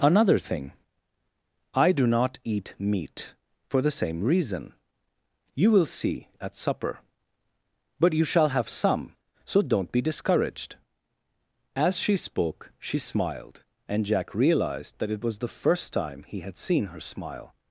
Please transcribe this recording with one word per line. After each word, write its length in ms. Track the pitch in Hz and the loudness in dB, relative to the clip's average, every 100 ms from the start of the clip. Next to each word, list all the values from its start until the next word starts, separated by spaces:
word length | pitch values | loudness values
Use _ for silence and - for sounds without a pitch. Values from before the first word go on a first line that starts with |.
Another 360 | 147 185 214 113 | 6 6 6 2
thing: 340 | - 80 69 - _ _ _ _ _ _ _ _ _ | 0 -6 -6 -16 _ _ _ _ _ _ _ _ _
I 180 | - 160 | 2 2
do 140 | 151 120 | 4 2
not 320 | 117 127 - | 2 0 -4
eat 300 | 117 104 - - | -4 -4 -4 -4
meat 560 | 101 101 78 - - _ _ _ _ | -2 0 -4 -10 -14 _ _ _ _
for 140 | 131 | 0
the 80 | 147 | 0
same 320 | - 85 82 | -2 -4 -2
reason. 500 | 107 180 127 87 55 _ _ _ _ _ _ _ _ | 0 0 0 -4 -6 _ _ _ _ _ _ _ _
You 180 | - 208 | 0 4
will 140 | 214 | 4
see, 420 | 160 - 101 69 - _ | 2 0 -2 -4 -10 _
at 180 | 98 - | -10 -2
supper. 440 | - 131 76 - _ _ _ _ _ _ _ _ _ _ | -2 -2 -6 -6 _ _ _ _ _ _ _ _ _ _
But 120 | 170 | 2
you 100 | 156 | 4
shall 260 | 160 170 151 | 2 4 4
have 180 | 131 - | 2 -2
some, 460 | - 196 98 65 _ _ _ | 0 2 0 -4 _ _ _
so 160 | - 202 | 0 0
don't 300 | 147 110 92 | 2 0 2
be 100 | 123 | -2
discouraged!" 760 | 135 - - 170 76 - - - _ _ _ _ _ _ _ _ _ | 0 -2 0 0 0 -4 -8 -10 _ _ _ _ _ _ _ _ _
As 240 | - 160 185 | -2 0 2
she 180 | - 196 | 0 0
spoke, 540 | - - 85 - - _ | -2 -2 -2 -4 -18 _
she 180 | - 151 | -6 -4
smiled, 680 | - 104 87 67 57 - _ _ - | -2 0 -2 -4 -12 -20 _ _ -4
and 160 | 104 | -2
Jack 300 | 101 101 90 | 0 0 0
realized 640 | 101 143 156 82 69 73 - | 0 2 2 0 -4 -10 -6
that 140 | 104 | -4
it 120 | 107 | -2
was 140 | 117 107 | -4 -4
the 340 | 120 - 147 | -8 -2 0
first 220 | 175 - | 0 -2
time 320 | - 78 71 | -4 -4 -8
he 140 | - 98 | -10 -10
had 180 | 92 - | -10 -8
seen 300 | - 165 101 | -2 0 -2
her 120 | 87 | -6
smile. 540 | - - 82 65 55 _ _ | -8 -6 -8 -10 -14 _ _